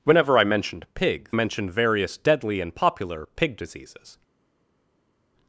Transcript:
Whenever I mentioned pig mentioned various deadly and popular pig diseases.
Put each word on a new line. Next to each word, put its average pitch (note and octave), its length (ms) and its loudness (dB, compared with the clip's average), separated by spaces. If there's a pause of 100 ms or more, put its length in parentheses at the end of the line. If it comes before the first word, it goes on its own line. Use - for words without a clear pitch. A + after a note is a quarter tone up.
Whenever D3 320 4
I A2 80 8
mentioned G2+ 520 -2
pig C3 360 -4
mentioned A2 380 -4
various G#2+ 480 -2
deadly A2+ 420 0
and E2+ 140 -8
popular E2+ 640 -4
pig D3 200 -4
diseases. - 640 -18 (1300)